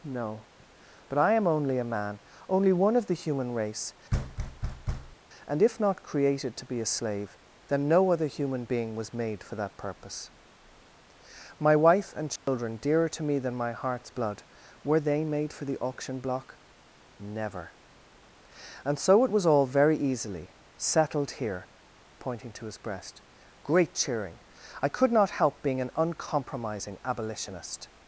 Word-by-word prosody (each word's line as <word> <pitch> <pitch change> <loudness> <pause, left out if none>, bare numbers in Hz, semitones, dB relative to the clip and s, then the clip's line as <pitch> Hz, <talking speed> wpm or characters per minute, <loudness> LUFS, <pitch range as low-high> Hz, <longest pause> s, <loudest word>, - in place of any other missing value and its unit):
No. 115 -6 -7 0.6
But 135 - -3
I 150 +9 +6
am 220 -4 +4
only 145 -5 +2
a 125 - -1
man, 105 -3 -4 0.3
only 190 0 +5
one 200 +5 +4
of 245 -4 +3
the 180 - +1
human 145 -7 -3
race; 110 -2 -3 1.5
and 145 +1 -1
if 230 - +5
not 200 -3 +1
created 140 -4 0
to 125 - -9
be 125 -2 -4
a 110 - -4
slave, 105 -3 -2 0.3
then 140 0 +1
no 180 +3 +6
other 165 -2 +2
human 135 -4 -4
being 115 -3 -2
was 110 0 -7
made 110 -4 -4
for - - -11
that - - -6
purpose. - - -9 1.3
My 150 0 +6
wife 170 +6 +6
and 155 -1 -5
children, 120 -5 -3
dearer 155 +8 +3
to 160 - -6
me 145 -2 +1
than 130 -2 -3
my 120 -1 -2
heart's 125 +2 -5
blood, 110 -5 -5 0.4
were 155 +2 +4
they 150 0 +1
made 150 -1 -2
for 145 - -9
the 140 - -3
auction 130 +1 -5
block? 130 0 -5 0.6
Never! 105 -4 -8 1.1
And 145 +1 0
so 195 - +7
it 260 - +2
was 210 -3 +2
all 145 -4 +7
very 145 +4 +5
easily 115 - -3 0.2
settled 150 -2 +2
here 90 -4 -5 0.5
(pointing 120 -2 -8
to 115 - -12
his 105 -1 -9
breast). 95 -6 -10 0.4
(Great 170 +2 +4
cheering.) 110 - -2 0.4
I - - +3
could 255 - +3
not 205 -5 +4
help 150 -3 +3
being 130 -2 0
an 125 - -4
uncompromising 120 - -3
abolitionist. 110 -4 -6
135 Hz, 155 wpm, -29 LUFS, 115-155 Hz, 1.5 s, so